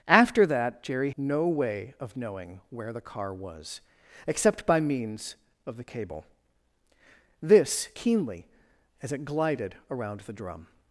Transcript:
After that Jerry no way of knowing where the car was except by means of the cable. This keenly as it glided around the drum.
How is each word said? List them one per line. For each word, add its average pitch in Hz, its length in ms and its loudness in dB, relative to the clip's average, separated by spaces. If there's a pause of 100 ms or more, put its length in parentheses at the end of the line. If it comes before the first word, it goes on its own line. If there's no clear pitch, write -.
After 220 400 8
that 123 360 0
Jerry 135 340 0
no 143 300 0
way 123 520 0
of 131 180 -10
knowing 95 440 -10 (100)
where 117 220 -8
the 113 80 -8
car 98 320 -8
was 87 480 -12 (460)
except - 400 2
by 165 140 4
means 123 560 -4 (300)
of 120 100 -10
the 123 80 -14
cable. 85 400 -10 (1160)
This 165 520 6
keenly 151 520 -2 (560)
as 135 100 -6
it 139 140 -6
glided 147 500 -2 (140)
around 104 320 -6
the 110 120 -14
drum. 87 340 -12 (220)